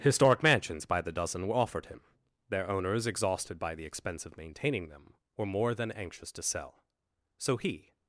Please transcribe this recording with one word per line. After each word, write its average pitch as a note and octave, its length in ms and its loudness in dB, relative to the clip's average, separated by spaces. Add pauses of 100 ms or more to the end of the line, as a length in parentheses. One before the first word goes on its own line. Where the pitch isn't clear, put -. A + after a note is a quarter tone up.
Historic C3+ 420 6
mansions G#2+ 440 4
by F2 160 2
the E2 100 -4
dozen F2 340 -2
were A2 100 0
offered A#2 320 0
him. - 120 -14 (480)
Their F#2+ 220 -2
owners, G2+ 360 0
exhausted F#2+ 540 -2
by E2 160 -4
the D#2+ 80 -10
expense E2 420 -8
of - 120 -16
maintaining E2+ 500 -4
them, D2 260 -20 (220)
were G#2+ 100 -4
more G#2+ 280 0
than A2+ 180 -4
anxious G2 400 -10
to - 100 -10
sell. - 400 -6 (560)
So B2+ 200 0
he G#2 340 -6 (160)